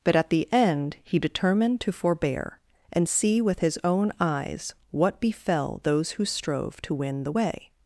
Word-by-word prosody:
But 170 - +4
at 160 0 +4
the 160 -2 +2
end 160 -12 +3
he 170 - 0
determined 200 +9 +2
to 205 - -1
forbear 165 -6 -2 0.3
and 170 0 +2
see 215 +2 +4
with 195 -5 +1
his 165 -2 +1
own 195 +4 +2
eyes 150 -4 -2 0.2
what 180 +9 +1
befell 190 - -1
those 155 +1 +1
who 210 - -2
strove 155 -7 -3
to 155 - -4
win 135 -1 -4
the 145 - -4
way. 225 +4 -2
170 Hz, 175 wpm, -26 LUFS, 150-205 Hz, 0.3 s, But